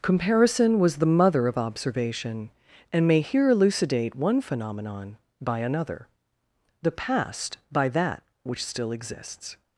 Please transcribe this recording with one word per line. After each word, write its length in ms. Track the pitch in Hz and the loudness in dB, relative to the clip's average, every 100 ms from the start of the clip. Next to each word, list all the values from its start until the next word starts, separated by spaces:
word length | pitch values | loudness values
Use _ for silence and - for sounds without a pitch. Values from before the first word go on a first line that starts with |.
Comparison 760 | - 180 170 226 233 - 226 220 | 2 0 2 4 4 4 4 4
was 180 | 175 147 | 2 4
the 80 | |
mother 420 | 160 165 185 147 120 | 2 6 6 4 2
of 100 | 123 | 0
observation, 920 | 113 107 131 123 117 113 117 113 110 _ _ - _ | -4 -4 -4 -2 -4 -4 -8 -8 -10 _ _ -20 _
and 160 | 170 165 | 2 4
may 140 | 160 | 4
here 300 | 151 269 277 | 2 2 4
elucidate 680 | 226 196 196 156 127 117 | 4 4 2 -2 0 -2
one 260 | 131 160 262 | -2 -2 -2
phenomenon 760 | - 123 110 104 104 101 98 104 _ _ | -2 -6 -6 -8 -10 -10 -12 -16 _ _
by 180 | 123 117 | -4 -2
another 480 | 117 151 160 82 - _ _ _ _ _ _ _ | -2 -4 -4 -10 -14 _ _ _ _ _ _ _
the 100 | 165 | -6
past 680 | - - 262 - - - - _ | -4 -4 -4 -4 -8 -12 -14 _
by 180 | 143 135 | -2 0
that 340 | 139 175 92 _ _ | 0 -2 -6 _ _
which 200 | 127 120 | -10 -8
still 280 | - - 113 | -8 -6 -6
exists. 680 | 117 117 - - - - - _ | -6 -10 -14 -14 -16 -18 -20 _